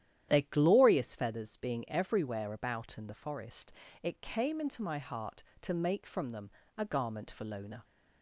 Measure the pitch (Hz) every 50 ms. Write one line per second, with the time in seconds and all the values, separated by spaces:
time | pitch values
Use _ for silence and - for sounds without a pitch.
0 | _ _ _ _ _ _ 147 147 139 _ - 151 147 160 196 254 269 233 185 139
1 | 113 - - - 131 117 110 113 110 - - - - 123 120 117 - - - 160
2 | 190 - 233 202 156 123 120 110 107 104 107 - - 123 120 113 110 - - -
3 | 110 104 104 - - 151 147 123 101 113 - - - - - - - - - -
4 | - 175 - _ - - - 220 240 294 311 311 311 277 - - 220 175 156 143
5 | 135 - 127 113 110 101 - - - _ _ _ - - 175 170 170 175 196 202
6 | - - - 190 151 123 113 107 101 98 - - _ _ _ - 214 208 - 139
7 | 123 113 110 107 113 - - - 113 107 107 101 101 104 113 113 - _ _ _
8 | _ _ _ _